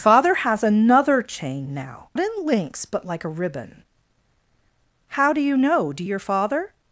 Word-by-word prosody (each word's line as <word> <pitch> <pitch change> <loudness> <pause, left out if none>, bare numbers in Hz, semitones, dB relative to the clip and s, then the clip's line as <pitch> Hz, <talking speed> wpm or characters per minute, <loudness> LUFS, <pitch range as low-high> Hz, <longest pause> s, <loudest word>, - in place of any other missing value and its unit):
Father 255 +12 +7
has 230 - 0
another 250 +6 +5
chain 140 - -8
now, 130 -3 -12
in 365 +4 0
links, 230 - -2
but 205 -2 -6
like 170 -1 -8
a - - -5
ribbon...." 175 +3 -8 1.3
"How 285 +1 +3
do 305 - -1
you 280 -1 +1
know? 275 - +2
Do 160 +5 -9
your 195 +2 -4
father?" 210 - -2
220 Hz, 155 wpm, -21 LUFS, 175-280 Hz, 1.3 s, Father